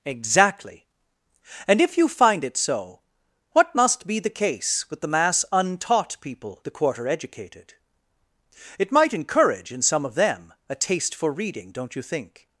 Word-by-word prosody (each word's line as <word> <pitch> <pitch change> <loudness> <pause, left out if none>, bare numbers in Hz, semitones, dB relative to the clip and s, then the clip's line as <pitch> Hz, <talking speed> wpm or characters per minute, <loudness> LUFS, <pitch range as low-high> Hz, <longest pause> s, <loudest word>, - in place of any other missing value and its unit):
'Exactly! 145 - +1 0.8
And - - +5
if 350 +1 +1
you 335 -1 +5
find 220 - +3
it 130 - -6
so, - - -3 0.5
what 340 0 +4
must 250 -4 +3
be 215 +1 -2
the 220 - -4
case 205 -1 -2
with 155 - -12
the 165 - -5
mass 165 +3 +2
untaught 185 +4 0
people, - - -13
the - - -10
quarter - - -3
educated? 455 - -8 1.1
It 390 - -2
might 305 +2 +5
encourage 300 - +1
in 125 +1 -11
some 145 +3 +3
of 130 - -10
them 85 -2 -1 0.2
a 135 - -6
taste 180 -2 -1
for 160 -2 -3
reading 175 - -8
don't 125 +3 -10
you 130 - -7
think? 130 - -10
185 Hz, 160 wpm, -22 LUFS, -, 1.1 s, And